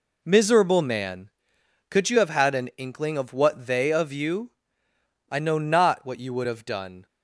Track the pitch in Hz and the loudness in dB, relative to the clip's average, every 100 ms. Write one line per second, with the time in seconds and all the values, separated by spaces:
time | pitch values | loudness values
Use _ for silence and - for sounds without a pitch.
0 | _ _ 165 202 208 233 180 185 139 110 | _ _ 2 4 6 4 6 2 2 -2
1 | 95 92 98 _ _ _ _ _ _ 196 | -4 -8 -16 _ _ _ _ _ _ -2
2 | 190 240 175 156 139 135 123 - 131 123 | 2 2 2 2 2 0 -6 -10 -12 -6
3 | 151 151 127 127 147 151 120 127 139 156 | -6 -4 -6 0 0 0 -4 -2 0 0
4 | 156 143 151 185 240 _ _ _ _ _ | -2 -4 -4 -4 -8 _ _ _ _ _
5 | _ _ _ 143 156 156 151 165 180 - | _ _ _ -4 -2 -2 0 2 4 0
6 | 131 123 127 123 123 113 113 104 95 92 | -8 -10 -6 -4 -4 -6 -8 -10 -10 -16
7 | _ _ | _ _